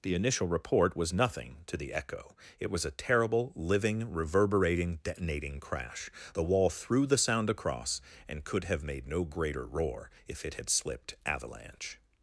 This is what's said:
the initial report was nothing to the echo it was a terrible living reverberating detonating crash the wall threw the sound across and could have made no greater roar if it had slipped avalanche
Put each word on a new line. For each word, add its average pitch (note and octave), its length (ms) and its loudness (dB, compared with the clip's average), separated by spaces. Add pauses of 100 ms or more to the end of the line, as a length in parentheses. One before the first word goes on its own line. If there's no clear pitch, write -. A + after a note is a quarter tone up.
the F#2 120 0
initial G2+ 320 2
report F2 480 4
was E2+ 180 0
nothing C#2 440 0 (100)
to - 100 -4
the C#2 160 -6
echo - 420 -8 (240)
it F2+ 120 -4
was F#2 140 -2
a C#2+ 60 -4
terrible A#2 640 2
living G#2 560 0
reverberating F2 920 4
detonating D2 560 -4
crash - 500 -8 (240)
the - 100 0
wall F#2 260 6
threw C3 360 2
the C3+ 120 4
sound A2+ 320 2
across B1+ 500 -4 (280)
and D2+ 160 -8
could F2+ 220 -2
have E2+ 180 -2
made C#2 260 -8
no D#2+ 180 0
greater D2+ 420 -4
roar C2 440 -2 (160)
if - 180 -10
it D2 100 -8
had - 140 -8
slipped - 460 -4 (100)
avalanche B1+ 760 -8 (220)